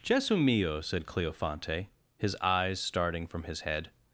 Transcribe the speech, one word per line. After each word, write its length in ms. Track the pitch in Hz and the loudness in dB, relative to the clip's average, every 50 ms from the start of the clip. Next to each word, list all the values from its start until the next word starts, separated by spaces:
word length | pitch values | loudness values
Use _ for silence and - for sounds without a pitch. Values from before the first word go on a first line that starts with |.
| - | 2
"Jesu 320 | - 233 277 262 - 226 | 2 2 2 4 4 4
mio!" 460 | 185 147 135 120 107 92 80 76 78 | 6 6 6 6 4 4 2 0 -2
said 240 | 80 - - 90 78 | -4 -2 -4 -4 -4
Cleofonte, 800 | - - 95 85 80 80 - 90 80 76 76 - - 80 85 95 - _ _ _ _ _ | -2 -2 -2 -2 -2 -2 -2 -2 -2 -2 -4 -4 -4 -4 -4 -4 -8 _ _ _ _ _
his 180 | _ - - - - | _ -4 -4 -2 0
eyes 380 | - 92 92 92 92 92 95 92 | 0 2 2 2 2 0 -2 -4
starting 480 | - - - 92 87 85 82 85 85 | -6 -4 0 0 0 0 0 -4 -6
from 160 | - - 85 82 | -6 -6 -8 -6
his 180 | - 78 - | -6 -8 -6
head. 300 | - 78 78 76 80 - _ _ _ _ | -4 -4 -4 -4 -6 -8 _ _ _ _